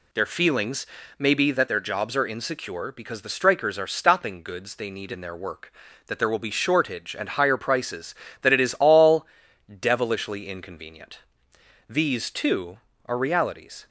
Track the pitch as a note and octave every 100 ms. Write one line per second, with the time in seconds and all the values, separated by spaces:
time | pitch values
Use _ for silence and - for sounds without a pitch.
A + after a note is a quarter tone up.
0 | _ - G#2+ - F3 B2+ G#2 C#3 - -
1 | - - C#3 C#3+ C#3+ C3 C3 G#2 G2 G2
2 | A2 C3 G#2+ A2 - E3 - F2 G#2+ C#3
3 | A2 A2 G#2 - F#3+ F#3+ G#2+ F#2+ F#2 -
4 | F3+ F#3 A2+ F#2 D#2+ F2+ G2 - G#2 F#2+
5 | G2 F#2 F2+ E2+ F#2 - - - - -
6 | _ G#2+ A2+ A2 G#2+ - - F3+ - F2+
7 | - - G#2 - C#3+ C3 - C3 A#2+ E2
8 | - - - - C3+ C3 B2 - D3 D#3+
9 | D#3+ D#3+ - _ _ _ _ G2+ A#2 A#2+
10 | A#2 A2 - G2+ G2 F#2+ F#2 E2 D#2+ D#2+
11 | - - _ _ _ _ _ _ _ A#2+
12 | D#3 B2 - - D4 A#2+ F2 F#2 _ _
13 | - B2 C3 F3 A#2+ - - - -